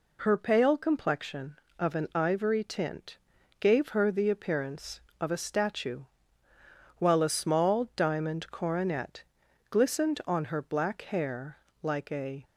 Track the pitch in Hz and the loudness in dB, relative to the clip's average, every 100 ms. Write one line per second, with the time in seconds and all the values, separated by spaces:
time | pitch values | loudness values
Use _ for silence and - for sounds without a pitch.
0 | _ - 214 202 - 220 262 294 320 294 | _ -4 0 0 4 4 6 4 0 0
1 | - 147 - 139 135 147 _ - 175 165 | 0 -2 -4 -10 -12 -14 _ -4 -2 -2
2 | 156 170 160 196 214 220 214 - 160 - | -2 0 0 0 0 -2 -2 -4 -4 -6
3 | - - _ _ _ _ 202 240 294 214 | -16 -20 _ _ _ _ 4 6 4 2
4 | 208 196 208 202 - 151 135 147 - - | 2 2 0 0 -2 -2 -2 -8 -12 -16
5 | _ _ 156 175 - 208 208 - 131 127 | _ _ -4 -4 -2 0 0 -2 -6 -8
6 | 131 _ _ _ _ _ - - - _ | -12 _ _ _ _ _ -20 -20 -20 _
7 | 175 165 156 - 160 156 175 214 240 - | 4 4 2 0 2 4 4 2 -2 0
8 | 160 156 156 160 - - 175 170 185 147 | 0 0 -2 -6 -8 -6 -2 0 0 -2
9 | - - - _ _ _ _ 208 262 - | -6 -12 -20 _ _ _ _ 2 2 2
10 | 311 294 - 175 151 156 143 147 170 214 | 0 -2 -2 -2 -2 -6 -2 -2 -2 -6
11 | - 196 143 123 143 - _ _ 156 147 | -4 -2 -2 -4 -10 -16 _ _ -4 -4
12 | - 147 135 139 - | -4 -6 -6 -8 -14